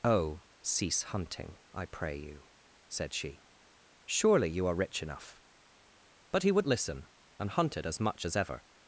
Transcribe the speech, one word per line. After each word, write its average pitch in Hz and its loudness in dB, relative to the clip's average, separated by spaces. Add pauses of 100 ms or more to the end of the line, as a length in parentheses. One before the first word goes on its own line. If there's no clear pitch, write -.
'Oh, 85 4 (200)
cease - 0
hunting, - -6 (160)
I 92 -6
pray 78 -6
you!' 73 -12 (400)
said - -6
she. - -8 (640)
'Surely 180 4
you 90 0
are 87 2
rich - -2
enough'; - -12 (920)
but 185 2
he 196 6
would 190 4
listen, 80 0 (320)
and 104 -2
hunted 160 2
as 82 -4
much 107 0
as 85 -2
ever. 90 -2 (240)